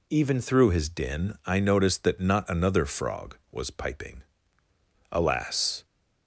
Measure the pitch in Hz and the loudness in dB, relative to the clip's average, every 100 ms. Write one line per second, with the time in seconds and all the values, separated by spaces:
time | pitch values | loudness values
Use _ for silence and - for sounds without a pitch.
0 | _ 151 139 131 - 131 120 87 76 82 | _ 0 2 0 2 6 6 4 -2 -4
1 | 65 73 95 - - 95 98 101 95 - | -4 -4 -4 -6 -2 0 2 4 2 2
2 | 90 - 92 101 - 82 92 95 69 - | -2 0 0 0 0 0 2 2 0 -4
3 | 62 50 50 - _ - 65 - 69 69 | -6 -6 -12 -18 _ -10 -10 -8 -8 -8
4 | - - _ _ _ _ _ _ _ _ | -14 -16 _ _ _ _ _ _ _ _
5 | _ 87 82 62 - - - - _ _ | _ -2 0 -2 -4 -4 -4 -6 _ _
6 | _ _ | _ _